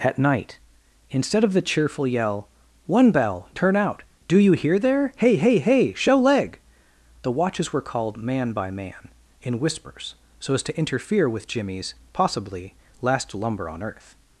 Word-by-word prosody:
At 130 +1 +1
night, 135 - 0 0.5
instead 170 - 0
of 220 -5 +3
the 185 - +3
cheerful 150 -3 -1
yell, 105 -5 -2 0.4
"One 235 +6 +6
bell! 95 - -1
Turn 190 +2 +2
out! 205 -2 0 0.3
Do 180 +5 +6
you 200 -3 +7
hear 165 +5 +2
there? 265 +2 +1
Hey! 235 0 +5
hey! 230 +1 +4
hey! 250 +5 +3
Show 260 +2 +4
leg!" 270 0 +3 0.6
the - - -4
watches 175 +5 -2
were 145 -4 -2
called 110 -2 -5
man 125 +1 -3
by 100 -4 -5
man, 95 -1 -12 0.3
in 120 -2 -4
whispers, 155 0 -6 0.2
so 135 - -2
as - - -1
to 155 - -6
interfere 155 - 0
with 110 -2 -7
Jimmy's, 95 -6 -6 0.2
possibly, 95 -1 -3 0.3
last 125 -3 -1
lumber 100 -4 -5
on 80 +1 -12
earth. - - -12
135 Hz, 165 wpm, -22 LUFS, -, 0.6 s, you